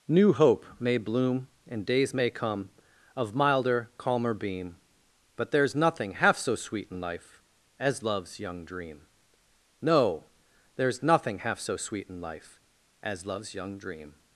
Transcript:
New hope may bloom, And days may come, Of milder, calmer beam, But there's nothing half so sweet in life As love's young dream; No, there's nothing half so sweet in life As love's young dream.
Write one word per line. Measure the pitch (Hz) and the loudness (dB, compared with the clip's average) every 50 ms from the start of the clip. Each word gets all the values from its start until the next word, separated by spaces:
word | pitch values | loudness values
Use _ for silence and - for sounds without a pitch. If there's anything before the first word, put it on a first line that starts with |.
| _ | _
New | - 151 180 208 208 139 | 4 6 6 8 6 8
hope | 117 156 131 107 - - - - - | 8 8 6 6 4 0 -20 -12 -4
may | 123 123 123 | 0 0 0
bloom, | 120 101 107 110 127 127 127 127 131 131 - _ _ _ | 0 0 0 0 0 2 2 0 -2 -6 -10 _ _ _
And | - 120 110 92 | -10 -8 -8 -2
days | 123 123 135 139 127 - | 0 2 2 2 0 0
may | 131 123 117 | 0 -2 -2
come, | - - 123 113 104 101 98 95 _ - _ _ _ _ _ _ _ | -2 -2 -4 -2 -2 -4 -6 -10 _ -20 _ _ _ _ _ _ _
Of | 135 123 107 101 | -6 -6 -4 0
milder, | 135 143 143 139 135 120 127 123 120 117 110 _ | 2 4 4 4 4 4 2 0 0 -2 -6 _
calmer | - - 135 123 120 120 117 113 | -6 -2 -2 0 0 0 -2 -2
beam, | 98 107 101 92 92 90 90 85 - _ _ _ _ _ _ _ _ _ _ _ | -2 -4 -6 -6 -6 -8 -10 -14 -18 _ _ _ _ _ _ _ _ _ _ _
But | - 117 - | -6 -4 0
there's | - 147 143 131 - | 2 2 2 2 2
nothing | 143 165 165 160 - 117 98 90 | 2 2 2 2 0 -6 -6 -2
half | - 170 202 190 | 4 4 4 4
so | - - 139 113 | 2 -2 -4 -4
sweet | - - - - 104 90 _ | -4 -4 -6 -6 -6 -6 _
in | 90 92 | -10 -8
life | 90 87 87 82 - - - _ _ _ _ _ _ _ _ _ | -6 -6 -6 -8 -12 -18 -20 _ _ _ _ _ _ _ _ _
As | 127 139 127 - 104 | -2 -2 -2 -2 -2
love's | 113 104 98 87 - - - | -2 -2 -2 -4 -8 -12 -10
young | 104 92 90 90 82 | -10 -8 -8 -10 -12
dream; | 78 92 90 85 80 76 73 76 _ _ _ _ _ _ _ _ _ _ _ _ _ _ _ | -10 -10 -10 -10 -12 -14 -18 -20 _ _ _ _ _ _ _ _ _ _ _ _ _ _ _
No, | - 151 165 151 123 101 82 78 - _ _ _ _ _ _ _ _ _ _ | 0 4 4 4 4 4 0 -4 -10 _ _ _ _ _ _ _ _ _ _
there's | - 131 127 120 - 139 | -2 -2 -2 -2 0 2
nothing | 156 165 151 - 127 101 92 | 4 4 4 2 -4 -8 -4
half | - 117 104 - | -4 -4 -4 -4
so | - - 98 | -4 -6 -6
sweet | 87 - - 110 101 95 - | -6 -6 -6 -6 -8 -8 -8
in | 92 87 | -12 -10
life | 85 82 80 78 - - - _ _ _ _ _ _ _ _ _ - | -10 -10 -10 -12 -14 -20 -20 _ _ _ _ _ _ _ _ _ -8
As | 107 101 85 90 | -8 -8 -6 -6
love's | 101 95 101 107 - - | -8 -8 -8 -8 -10 -10
young | 98 90 98 98 | -10 -8 -8 -10
dream. | 98 98 95 85 78 76 73 73 _ _ _ _ | -10 -10 -12 -12 -12 -14 -20 -20 _ _ _ _